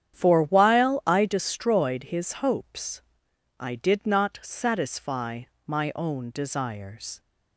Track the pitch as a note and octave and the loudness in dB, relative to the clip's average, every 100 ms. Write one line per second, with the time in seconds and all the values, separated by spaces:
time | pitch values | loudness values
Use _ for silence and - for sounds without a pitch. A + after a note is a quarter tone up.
0 | _ - F3+ E3 D3+ F#3+ G#3 A#3 B3+ C#4 | _ 0 4 4 6 6 6 6 2 0
1 | - F#3 G#3+ G3 - - A#3 G#3+ C3+ B2+ | 2 2 2 -2 -4 -4 0 2 2 -2
2 | - F3 F3+ - C4+ A3+ - - - - | -4 -6 -6 -2 -2 -2 -6 -14 -12 -12
3 | _ _ _ _ _ _ B2+ B2 F3+ G3+ | _ _ _ _ _ _ -8 -2 0 0
4 | G#3+ G3 G3+ - - - A#3+ A3 C#3 - | 2 2 0 -4 -16 -4 -2 -2 -4 -6
5 | - C3 A#2 A#2 A#2+ _ - D3+ D3+ - | -6 -6 -6 -8 -14 _ -6 -4 -4 -4
6 | E3 C#3 A#2+ C3 C#3+ C#3+ B2 G#2 G2 A2 | -4 -4 -6 -6 -4 -4 -4 -6 -12 -12
7 | - - _ _ _ | -14 -16 _ _ _